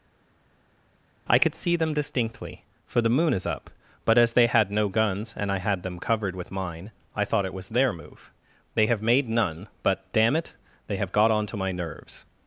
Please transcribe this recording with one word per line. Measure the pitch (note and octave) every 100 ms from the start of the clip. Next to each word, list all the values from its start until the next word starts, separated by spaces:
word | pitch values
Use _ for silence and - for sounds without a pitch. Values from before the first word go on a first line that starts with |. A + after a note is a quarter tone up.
| _ _ _ _ _ _ _ _ _ _ _ _ -
"I | B2+
could | D#3 -
see | F3 E3+
them | D#3+
distinctly, | D3 D3 - A2+ - E2+ - _ _ _
for | B2
the | A2+
moon | C3 E3
is | A2 F2+
up, | D2+ - - _ _ -
but | A#2
as | A#2+
they | - A#2
had | A#2+ G2
no | G#2 G#2
guns | G#2+ A2 F#2+ G#2+ -
and | G2+
I | G2
had | G2 F#2+
them | F2+ F2
covered | - A2+ G2+ F2+
with | F2
mine | F#2+ F2+ E2 G2 _ _ -
I | G#2
thought | G#2+ F#2+
it |
was | F2+ F2+
their | A2+ C3+
move. | E2+ D#2 - - _ _ _ _ -
They | G#2+
have | A2
made | A2 B2+ B2
none, | A2+ F#2+ D#2+ G2+ _
but, | - F#2+ _
damn | A2 A2+ D3+
it! | - - _ _ -
they | G2
have | G2
got | G#2+ A2
on | G#2+ G#2+
to | G#2+
my | F#2+
nerves." | F2+ E2 - - - - _